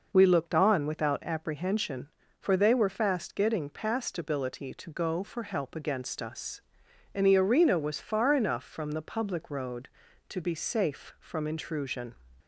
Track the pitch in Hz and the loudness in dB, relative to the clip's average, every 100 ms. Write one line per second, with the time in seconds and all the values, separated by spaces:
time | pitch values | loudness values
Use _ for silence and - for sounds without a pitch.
0 | _ 190 190 175 - 165 202 185 147 156 | _ 6 6 6 4 4 4 4 0 0
1 | 151 143 156 160 - 147 180 208 - 131 | 0 0 -2 -4 -4 -4 -2 -2 -2 -6
2 | 139 _ _ _ - 185 208 254 196 - | -10 _ _ _ -2 4 4 4 0 0
3 | 214 180 - - 214 214 147 - 214 240 | -2 -2 -4 -2 0 0 -4 -6 -4 -4
4 | - - 165 147 131 - 135 - - 151 | -4 -8 -4 -2 -2 -6 -12 -10 -12 -4
5 | 165 165 196 - 208 185 139 160 147 131 | -2 -2 -6 -8 -6 -6 -6 -6 -4 -4
6 | 127 - 117 120 - - _ _ _ - | -6 -8 -10 -10 -12 -14 _ _ _ -20
7 | _ 202 196 190 190 269 330 175 147 147 | _ 2 4 6 6 4 6 4 0 -6
8 | - 214 254 294 196 123 - - 151 151 | -4 0 2 2 2 -2 -6 -6 -4 -4
9 | - 220 214 175 - 139 127 123 - _ | -4 -4 -2 -4 -4 -6 -4 -8 -12 _
10 | - _ _ 185 165 165 - 226 175 - | -20 _ _ -6 -4 -4 -4 0 0 -2
11 | - - - 160 151 156 - 156 135 127 | -18 -20 -8 -4 -4 -4 -4 -4 -4 -6
12 | 123 117 - - | -8 -12 -20 -20